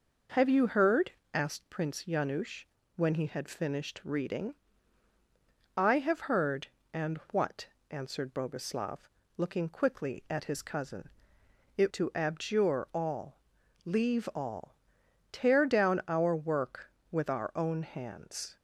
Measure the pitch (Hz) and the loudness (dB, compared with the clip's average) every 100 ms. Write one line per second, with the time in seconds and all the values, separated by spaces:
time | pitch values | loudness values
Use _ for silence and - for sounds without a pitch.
0 | _ _ _ - 262 262 240 214 196 247 | _ _ _ 2 6 6 4 6 6 6
1 | 370 _ _ 156 147 - _ - 156 - | 2 _ _ -2 -2 -6 _ -4 -4 -4
2 | - 160 139 143 226 - - _ _ - | -2 0 0 -2 -4 -10 -18 _ _ 0
3 | 165 160 156 156 139 - 156 143 151 - | 2 2 0 -4 -8 -4 -2 -2 -6 -12
4 | - 147 127 123 202 294 _ _ _ _ | -4 -2 -2 -2 -4 -8 _ _ _ _
5 | _ _ _ _ _ _ _ - 196 277 | _ _ _ _ _ _ _ 2 4 4
6 | 277 330 - 220 147 139 - _ _ 160 | 2 -2 0 2 2 -2 -8 _ _ -6
7 | 156 160 - 202 147 - - _ _ 147 | -4 -6 -4 -2 -2 -4 -20 _ _ -10
8 | 131 - 131 135 131 131 - 131 101 - | -8 -6 -6 -4 -6 -8 -8 -6 -6 -8
9 | _ _ _ - 170 180 165 - 269 - | _ _ _ -4 -2 -2 -4 0 0 0
10 | 143 117 - 151 - 147 - 156 135 101 | -6 -6 -4 -4 -4 -8 -6 -6 -6 -10
11 | - - _ _ _ _ _ - 196 - | -14 -20 _ _ _ _ _ 0 0 2
12 | 175 - 156 160 - 214 190 131 - 170 | -2 0 -2 -2 -2 2 4 2 -2 -4
13 | 160 135 143 _ _ _ _ _ 170 214 | -2 -4 -10 _ _ _ _ _ -2 0
14 | 240 240 - 156 131 101 - _ _ _ | 2 0 -2 -4 -6 -6 -12 _ _ _
15 | _ _ _ - 247 269 294 233 190 185 | _ _ _ 0 4 4 4 4 4 2
16 | - 165 170 165 156 151 127 - - _ | 0 2 2 2 0 0 -2 -8 -20 _
17 | _ 165 147 131 107 - 165 160 156 139 | _ -2 0 -2 -2 -2 0 -2 -4 -8
18 | 123 85 - - - - | -10 -12 -12 -12 -12 -14